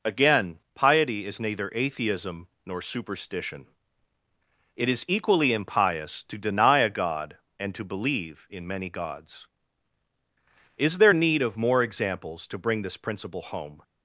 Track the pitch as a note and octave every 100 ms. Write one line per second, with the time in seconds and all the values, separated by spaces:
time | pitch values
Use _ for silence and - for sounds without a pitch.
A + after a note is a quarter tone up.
0 | A2 G#2 C#3 C#3+ F#2 E2 _ - C3+ D#3
1 | C#3+ G#2 G2+ - A2 G#2 G2 A2+ C3+ -
2 | A2 F#2+ F#2+ E2+ E2+ _ - F2+ - B2
3 | G#2 F#2+ - F#2 D#2+ C#2+ C2 _ _ _
4 | _ _ _ _ _ _ _ - A#2+ A#2+
5 | - F#3 G3 F3+ C#3 A2 G2 A2+ F#2+ E2
6 | D#2 - - A2 G#2 G2+ A#2 C#3+ A2+ G2
7 | F2+ D#2 D2+ - _ - G2+ F2+ F#2+ G2
8 | B2+ C3 E2 D2 _ F#2+ F2 F#2+ F#2 F2+
9 | E2 D2 D#2+ - - _ _ _ _ _
10 | _ _ _ _ _ _ _ - D3 F3+
11 | G#3+ E3 E3 D#3 A#2+ G#2+ A#2 B2+ A#2 -
12 | G2+ F2+ E2 E2 - G2 A2+ A2 F#2+ -
13 | - G#2+ F#2+ F2 - F#2 D2+ D2+ _ _